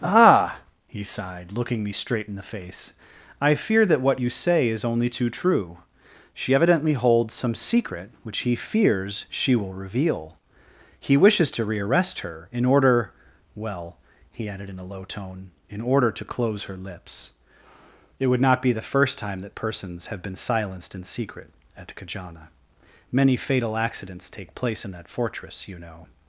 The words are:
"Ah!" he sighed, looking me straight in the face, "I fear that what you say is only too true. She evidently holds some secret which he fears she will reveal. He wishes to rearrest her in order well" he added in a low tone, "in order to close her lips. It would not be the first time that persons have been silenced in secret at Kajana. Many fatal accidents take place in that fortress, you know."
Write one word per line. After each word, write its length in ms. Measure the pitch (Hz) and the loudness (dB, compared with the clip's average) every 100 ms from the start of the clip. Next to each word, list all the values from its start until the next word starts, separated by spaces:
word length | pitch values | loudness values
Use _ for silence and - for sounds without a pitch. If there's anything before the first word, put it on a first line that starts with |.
"Ah!" 580 | 180 214 226 123 90 - _ _ _ | 4 8 10 10 4 -6 _ _ _
he 160 | 104 | -10
sighed, 480 | 101 - 92 90 90 | -8 -8 -8 -10 -8
looking 300 | 104 120 117 | -6 -2 -2
me 100 | 104 | -2
straight 360 | 95 - 113 104 | -4 -2 -2 -2
in 60 | 98 | -10
the 60 | |
face, 520 | - 104 90 - - _ - - - - | -8 -10 -10 -10 -12 _ -20 -20 -20 0
"I 120 | 147 | 2
fear 300 | 151 - 220 208 | 2 2 4 6
that 160 | 143 | 4
what 200 | 131 131 | 4 2
you 100 | 120 | 0
say 400 | - - 175 123 | 0 2 4 2
is 160 | 110 | 0
only 240 | 120 117 120 | 0 0 0
too 220 | - 120 | 0 -2
true. 480 | - 180 151 87 87 _ _ _ - _ | 0 0 0 -2 -12 _ _ _ -20 _
She 180 | - - | -10 2
evidently 400 | 135 170 165 156 | 4 6 4 2
holds 400 | 135 120 117 113 | 2 4 4 2
some 220 | - 120 | -2 -4
secret 560 | 113 - 233 - 87 92 _ | -2 2 0 0 -10 -12 _
which 180 | 110 104 | -8 -4
he 160 | 120 | -2
fears 680 | 120 - 214 175 98 98 104 - | -2 0 2 4 2 -2 -8 -8
she 240 | - - | -4 2
will 180 | 120 98 | 2 0
reveal. 640 | 92 95 113 160 98 78 _ _ _ _ _ _ _ | -8 -6 -2 -2 -2 -8 _ _ _ _ _ _ _
He 160 | - 139 | 2 6
wishes 320 | 196 - 156 | 6 6 0
to 140 | - | 0
rearrest 540 | 107 107 101 143 180 - | -2 -2 0 0 0 -6
her 280 | 90 80 82 | -10 -12 -8
in 120 | 120 | 0
order 480 | 127 139 131 120 107 _ - _ _ | 4 6 6 4 0 _ -20 _ _
well" 420 | - 107 92 85 - _ _ _ | -10 -8 -8 -10 -14 _ _ _
he 160 | - 107 | -8 -8
added 220 | 98 98 | -8 -10
in 80 | 92 | -10
a 80 | |
low 180 | 92 98 | -10 -12
tone, 460 | 92 - 95 92 92 _ _ | -10 -10 -10 -12 -16 _ _
"in 140 | 101 | -6
order 300 | 120 135 120 | 2 4 4
to 140 | - | 0
close 400 | - - 117 104 | -8 -2 -2 -2
her 120 | - 95 | -8 -10
lips. 540 | 95 87 - - - _ _ _ _ - - _ _ _ | -10 -12 -14 -14 -14 _ _ _ _ -20 -20 _ _ _
It 80 | 131 | 2
would 140 | 123 | 4
not 200 | 131 127 | 4 4
be 120 | 131 | 2
the 100 | 113 | 0
first 340 | - 139 135 - | 0 2 2 0
time 220 | 104 95 | -6 -6
that 160 | 98 | -10
persons 520 | - 110 - 95 87 - | -6 -6 -6 -8 -10 -10
have 140 | 101 | -10
been 140 | 98 | -8
silenced 580 | 92 - 117 101 92 - | -6 -2 -2 -2 -8 -10
in 120 | 95 | -10
secret 440 | 90 - 107 - - _ _ | -8 -6 -6 -10 -18 _ _
at 200 | - 92 | -18 -16
Kajana. 540 | - 95 101 90 82 78 _ _ _ _ _ _ | -14 -10 -10 -10 -14 -20 _ _ _ _ _ _
Many 240 | 127 135 | 2 4
fatal 400 | 120 - 131 113 | 2 0 0 0
accidents 540 | 110 113 - 92 90 - | -2 -2 -4 -10 -12 -12
take 240 | - 95 | -14 -14
place 320 | - 123 110 | -4 -4 -2
in 80 | 101 | -6
that 160 | 87 87 | -10 -10
fortress, 640 | - 117 - 95 - - | -4 -2 -4 -12 -12 -12
you 100 | 87 | -12
know." 300 | 85 82 87 _ | -14 -18 -20 _